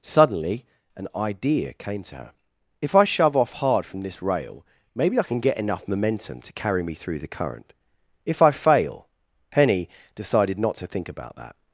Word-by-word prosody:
Suddenly 120 - +3 0.3
an - - -9
idea 105 +8 -2
came 100 -1 -8
to 70 - -11
her. 65 - -16 0.5
"If 145 +6 -3
I 200 +1 +10
shove 160 -7 +4
off 125 -3 +2
hard 135 -3 +1
from 95 - -10
this 95 -3 -7
rail, 95 -3 -4 0.3
maybe - - +2
I - - +2
can 120 0 -3
get 135 0 +1
enough 105 -4 -4
momentum 100 - -3
to - - -14
carry 95 -4 -2
me 85 -1 -6
through - - -7
the - - -11
current! - - -8 0.5
If 165 0 -2
I 155 -2 +10
fail" 150 +1 +2 0.4
Penny 100 - +3 0.3
decided 100 -1 +1
not 110 0 -1
to 90 - -8
think 90 -2 -7
about - - -13
that. 65 -1 -16
105 Hz, 185 wpm, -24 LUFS, 90-135 Hz, 0.5 s, I